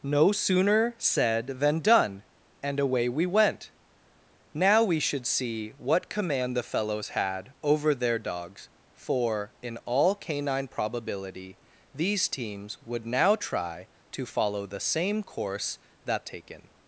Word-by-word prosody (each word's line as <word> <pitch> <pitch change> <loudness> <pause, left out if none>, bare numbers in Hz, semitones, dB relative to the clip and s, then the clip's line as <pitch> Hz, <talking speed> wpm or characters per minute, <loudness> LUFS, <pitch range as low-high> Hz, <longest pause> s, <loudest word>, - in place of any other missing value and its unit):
No 145 +6 +5
sooner 210 +3 +3
said 115 - +2
than 145 +4 +1
done, 160 - +4 0.4
and 140 0 -2
away 130 -3 +2
we 145 +8 0
went. 210 +4 +2 0.8
Now 195 +8 +5
we 175 -8 +2
should 140 -4 0
see 115 -4 -1
what 145 +6 0
command 135 -11 -1
the 125 - 0
fellows 105 -2 -3
had 95 +6 -3
over 150 0 +3
their 120 -3 0
dogs, 90 -3 -8 0.2
for, 110 -3 -2
in 120 -2 -7
all 145 +11 +3
canine 145 -7 -3
probability, 95 -5 -6 0.3
these 185 +7 +1
teams 105 -4 -6
would 115 -1 -6
now 130 - +4
try 85 - -5 0.2
to - - -5
follow 100 -1 -2
the 100 0 -9
same 205 +6 0
course 100 - -4 0.3
that - - -2
taken. - - -13
130 Hz, 135 wpm, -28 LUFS, 110-165 Hz, 0.8 s, No